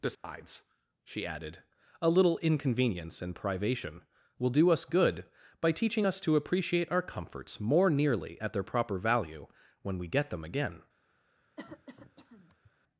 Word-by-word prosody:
"Besides," - - -7 0.4
she - - -6
added, - - -9 0.4
"a 165 - +4
little 175 -1 +5
inconvenience 125 - 0
and 90 0 -6
privation 105 +7 -3 0.4
will 125 0 +1
do 155 +7 +6
us 165 - +3
good 180 +2 +2 0.3
by 165 - +3
teaching 220 +3 +1
us 190 0 +1
to 155 -4 +3
appreciate 175 +2 0
our 180 +1 +2
comforts 180 - -10
more 155 - +4
nearly 140 - 0
at 110 0 -5
their 100 - 0
proper 100 0 -2
value 90 -9 0 0.3
when 95 -2 -5
we 90 -1 -7
get 145 - 0
them 85 -3 -7
again." 80 - -4
130 Hz, 140 wpm, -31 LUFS, -, 0.4 s, do